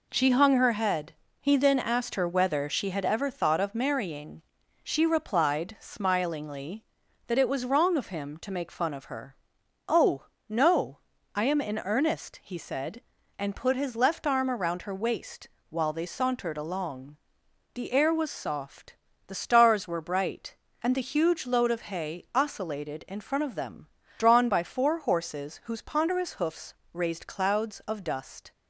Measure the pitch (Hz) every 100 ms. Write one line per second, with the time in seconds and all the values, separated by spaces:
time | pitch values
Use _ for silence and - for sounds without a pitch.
0 | _ - 262 247 285 262 247 214 220 160
1 | 151 _ _ _ 277 285 277 269 - 240
2 | 240 - 175 180 185 151 143 - 196 185
3 | 180 226 277 - 160 160 196 220 269 277
4 | 190 147 151 156 _ _ _ _ - -
5 | 320 320 - 185 151 151 180 214 - -
6 | 196 180 180 156 151 143 139 214 _ _
7 | _ _ - 240 240 269 247 277 349 330
8 | - 175 143 151 - 185 175 - 165 139
9 | - 117 131 _ _ _ _ _ - 330
10 | 240 139 _ _ _ 214 302 320 127 143
11 | _ _ _ - 240 302 208 214 - 226
12 | 311 185 - - - 175 - 143 143 226
13 | _ _ _ - 202 196 254 262 277 220
14 | 269 330 302 269 262 240 175 175 - 190
15 | 226 233 - - - _ _ 160 156 156
16 | 175 - 254 247 175 151 156 185 175 131
17 | 135 147 _ _ _ _ _ - 247 262
18 | 311 320 320 - 170 147 135 - - _
19 | _ _ _ 190 - 240 233 214 - 170
20 | 160 185 185 - - _ _ _ 247 254
21 | - 294 330 339 254 247 240 226 - 190
22 | 151 175 - 247 294 - 170 143 147 151
23 | - 202 - 277 302 180 123 90 151 _
24 | _ - 226 240 247 190 175 - 277 330
25 | 254 170 - 143 143 - - 226 - 302
26 | 330 359 359 - 165 - - _ _ 170
27 | 170 165 - - 190 208 220 - - 214
28 | 165 135 - - - _